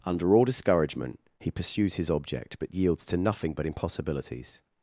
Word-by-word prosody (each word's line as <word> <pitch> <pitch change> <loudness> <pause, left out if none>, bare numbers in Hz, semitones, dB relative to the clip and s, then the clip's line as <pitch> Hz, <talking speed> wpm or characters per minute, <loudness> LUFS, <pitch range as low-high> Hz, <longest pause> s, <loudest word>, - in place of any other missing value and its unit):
Under 90 +2 +3
all 120 +3 +8
discouragement, 75 - +1 0.2
he - - -3
pursues 100 -3 0
his 85 -3 -2
object, 70 -4 -3
but - - -8
yields 90 -3 +1
to 90 - 0
nothing 90 -4 0
but 75 +2 -4
impossibilities. 60 -4 -5
85 Hz, 160 wpm, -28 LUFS, 75-95 Hz, 0.2 s, all